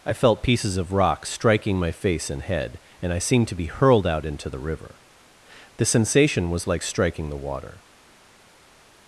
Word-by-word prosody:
I -, -, -2 dB
felt -, -, +3 dB
pieces 115 Hz, -6 st, +1 dB
of 95 Hz, 0 st, -5 dB
rock 95 Hz, -1 st, +1 dB
striking 105 Hz, -3 st, +1 dB
my 85 Hz, -2 st, -1 dB
face -, -, -3 dB
and 70 Hz, -, -7 dB
head -, -, -5 dB, 0.2 s
and 90 Hz, -1 st, -3 dB
I 85 Hz, -, -3 dB
seemed 120 Hz, +3 st, +3 dB
to -, -, -7 dB
be 90 Hz, -2 st, -6 dB
hurled 120 Hz, -, +4 dB
out 80 Hz, -2 st, -2 dB
into 75 Hz, -2 st, -8 dB
the -, -, -10 dB
river. 80 Hz, 0 st, -10 dB, 0.7 s
The 115 Hz, -, 0 dB
sensation 120 Hz, -, +4 dB
was 85 Hz, +2 st, -4 dB
like 85 Hz, -4 st, -1 dB
striking 75 Hz, -2 st, -2 dB
the 70 Hz, -, -8 dB
water 70 Hz, -1 st, -10 dB
90 Hz, 180 wpm, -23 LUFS, 80-110 Hz, 0.7 s, hurled